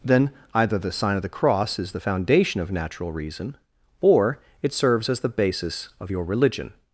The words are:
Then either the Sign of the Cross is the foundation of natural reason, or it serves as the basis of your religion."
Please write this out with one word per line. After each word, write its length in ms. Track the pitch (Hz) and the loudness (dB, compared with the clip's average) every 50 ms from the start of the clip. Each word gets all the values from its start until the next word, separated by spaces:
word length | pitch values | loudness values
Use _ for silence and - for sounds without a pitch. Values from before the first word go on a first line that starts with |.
| - | 4
Then 280 | 120 127 127 139 139 - - - _ - | 4 4 4 4 0 -4 -12 -20 _ 0
either 240 | 113 113 101 107 98 | 0 2 2 0 -2
the 140 | 90 92 | -2 -4
Sign 240 | - - 110 101 101 | -4 -2 -2 0 0
of 60 | 98 | -2
the 80 | 92 92 | -4 -6
Cross 480 | - - - 143 110 95 107 - - - | -4 0 2 2 2 2 0 -2 -4 -6
is 140 | 92 87 | -6 -6
the 80 | - | -8
foundation 640 | 90 - 104 95 92 92 87 135 180 202 - - 98 | -6 -4 -2 -2 -2 2 2 4 4 2 2 -2 -4
of 120 | 85 85 | -4 -2
natural 400 | 98 85 80 80 - - 90 85 | -4 -4 -4 -6 -8 -8 -8 -8
reason, 440 | 80 80 76 78 - - 92 127 143 _ _ _ _ _ _ _ _ _ | -6 -6 -8 -8 -8 -10 -10 -10 -12 _ _ _ _ _ _ _ _ _
or 400 | - 196 180 120 98 117 139 - _ _ _ _ | 4 6 6 6 4 2 -2 -6 _ _ _ _
it 120 | - 127 - | -6 -4 -2
serves 360 | - - 127 120 113 113 - | 0 2 2 2 2 0 -2
as 100 | 127 - | -4 -2
the 80 | - | -4
basis 600 | 123 113 - 104 95 90 - 90 85 - - - - _ _ | -4 0 2 0 0 0 -2 -6 -6 -8 -8 -14 -16 _ _
of 120 | 101 92 | -8 -6
your 160 | 98 90 87 | -4 -4 -2
religion." 500 | 82 98 120 139 127 - - 67 - - _ _ _ | -2 2 2 2 2 2 -2 -10 -12 -14 _ _ _